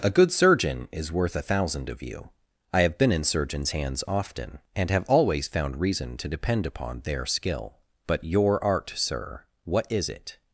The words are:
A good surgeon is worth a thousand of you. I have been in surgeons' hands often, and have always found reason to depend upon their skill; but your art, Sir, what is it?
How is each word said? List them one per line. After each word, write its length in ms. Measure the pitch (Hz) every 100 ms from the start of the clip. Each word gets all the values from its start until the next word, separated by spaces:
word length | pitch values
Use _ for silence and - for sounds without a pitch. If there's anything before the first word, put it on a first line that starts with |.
A 60 | 101
good 220 | 131 180
surgeon 560 | - 185 170 80 64 62
is 200 | - 78
worth 240 | 85 87
a 80 | 76
thousand 440 | - 98 90 73 64
of 140 | 58
you. 300 | 62 - - _ _ _ _
I 80 | 92
have 160 | 87 -
been 140 | 135
in 120 | 85
surgeons' 480 | 76 80 69 73 73
hands 320 | 78 69 67 -
often, 520 | 98 101 - - 69 _
and 160 | - 90
have 140 | 95 -
always 400 | 139 127 76 69
found 320 | 82 71 67
reason 340 | 95 95 64 62
to 120 | 78
depend 360 | 76 - 117
upon 360 | 85 - 62 62
their 240 | 76 67
skill; 540 | 64 - 95 71 55 _ _ _ -
but 160 | -
your 400 | 80 95 101 101
art, 300 | 101 92 -
Sir, 480 | - - 62 50 - _ _
what 200 | - 98 -
is 160 | 110 80
it? 320 | - - - _